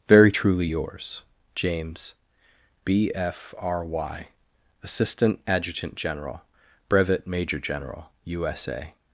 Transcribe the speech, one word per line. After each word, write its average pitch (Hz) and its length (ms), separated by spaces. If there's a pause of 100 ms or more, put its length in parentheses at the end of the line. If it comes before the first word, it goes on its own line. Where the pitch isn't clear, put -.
Very 107 240
truly 90 380
yours, - 580 (320)
JAMES 82 600 (720)
B. 101 300
F 90 440
R 87 260
Y, 80 440 (560)
Assistant - 640
Adjutant 87 480
General, 73 460 (460)
Brevet 95 380
Major 90 320
General 71 520 (140)
U 85 220
S. - 220
A. 67 260 (180)